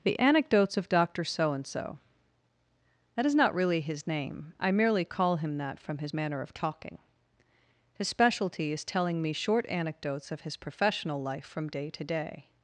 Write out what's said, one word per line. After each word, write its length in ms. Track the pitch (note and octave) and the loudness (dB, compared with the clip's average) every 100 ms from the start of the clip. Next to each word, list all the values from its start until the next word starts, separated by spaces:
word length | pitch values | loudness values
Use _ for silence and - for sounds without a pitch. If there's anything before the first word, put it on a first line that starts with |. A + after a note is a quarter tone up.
The 140 | G3 - | 0 4
Anecdotes 600 | C4 D#4 - G#3 G3 - | 4 4 6 4 4 0
of 120 | F#3 | 2
Doctor 340 | F3 E3+ - | 2 4 0
So 300 | E3 - D#3 | -4 0 0
and 100 | C#3 | 0
So 360 | C3+ - - D3 _ _ _ _ _ _ _ _ _ _ _ | -4 -6 -8 -12 _ _ _ _ _ _ _ _ _ _ _
That 120 | - C#4 | 0 4
is 80 | |
not 180 | D4 C4 | 6 4
really 280 | F3+ F#3 E3 | 4 2 2
his 260 | D3 D3+ - | 0 -4 -2
name. 440 | D#3 C3+ - D3+ - | -4 -4 -8 -14 -2
I 120 | F#3+ | 0
merely 340 | G3 A3+ G#3 | 4 4 2
call 300 | E3+ - F3+ | 0 0 2
him 240 | E3+ D#3 D3 | 2 -2 -4
that 200 | C#3 - | -6 -8
from 200 | - C#3+ | -8 -6
his 160 | D3 | -4
manner 260 | D#3 D3+ C#3 | -4 -4 -4
of 140 | C3+ | -8
talking. 460 | - D#3+ - - - _ _ _ _ _ _ _ _ _ _ | -4 -6 -4 -16 -16 _ _ _ _ _ _ _ _ _ _
His 120 | G3 | -8
specialty 640 | - A#3+ - F#3 - D3+ | 4 4 4 -4 -2 -4
is 140 | D3+ - | -4 -4
telling 360 | F#3+ F3 E3 | -2 0 0
me 120 | D#3+ | -2
short 320 | D3+ - A3+ - | -2 0 0 0
anecdotes 640 | F3 D#3+ - D3 C#3 - | -4 -4 -4 -6 -6 -6
of 100 | D#3 | -10
his 140 | D#3 - | -8 -10
professional 680 | - - G#3 G3+ D#3+ C#3+ | -12 0 0 0 -4 -4
life 220 | C3+ C3+ | -4 -6
from 240 | - - D#3 | -8 -8 -6
day 220 | D3 D3 | -6 -8
to 140 | - | -8
day. 420 | D#3 D#3+ D3+ - - _ | -4 -4 -4 -10 -20 _